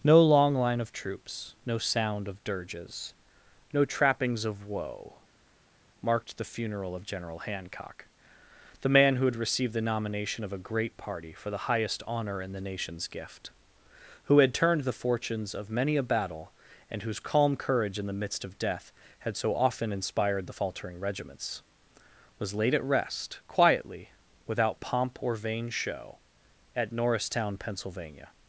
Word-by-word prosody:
No 160 +3 +11
long 145 -2 +8
line 120 -2 +2
of 115 - -6
troops, 95 0 -8
no 115 - -1
sound 105 -3 0
of 100 +1 -10
dirges, 90 -4 -6 0.6
no 145 -1 +5
trappings 125 -6 +2
of 100 -2 -5
woe, 100 -1 -8 0.8
marked 115 0 0
the - - -3
funeral 100 -5 -5
of 90 +2 -9
General 85 -5 -7
Hancock. 95 -4 -9 0.8
The 135 - +1
man 140 -1 +9
who 130 - 0
had 125 -3 +3
received 115 +1 +1
the 115 - -1
nomination 110 -1 -2
of 100 - -6
a 100 - -4
great 110 +4 -3
party 85 -6 -8
for 105 - -8
the 100 - -5
highest 115 -4 +1
honor 105 -5 -3
in 95 0 -8
the 95 - -7
nation's 90 -3 -5
gift, - - -11 0.8
who 145 0 +8
had 130 -3 +7
turned 165 -2 +4
the 130 -1 -1
fortunes 115 -4 -2
of 105 +1 -7
many 130 +7 +1
a 140 - +2
battle, 80 -9 -2 0.4
and 110 -3 -5
whose 110 -1 -4
calm 145 -2 +4
courage 110 -8 0
in 100 - -4
the 100 - -4
midst 100 0 -3
of 95 0 -11
death - - -3 0.3
had - - -4
so - - 0
often 115 -4 +1
inspired 100 0 0
the - - -10
faltering 90 -2 -5
regiments, 100 0 -6 0.8
was 105 -1 -4
laid 110 +4 +2
at - - +3
rest 135 0 -1
quietly, - - +4 0.4
without - - +1
pomp 125 0 -1
or 120 -2 0
vain 110 +2 -4
show, - - -4 0.6
at - - -1
Norristown, 115 -2 0
Pennsylvania. 90 - -9
110 Hz, 160 wpm, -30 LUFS, 100-125 Hz, 0.8 s, No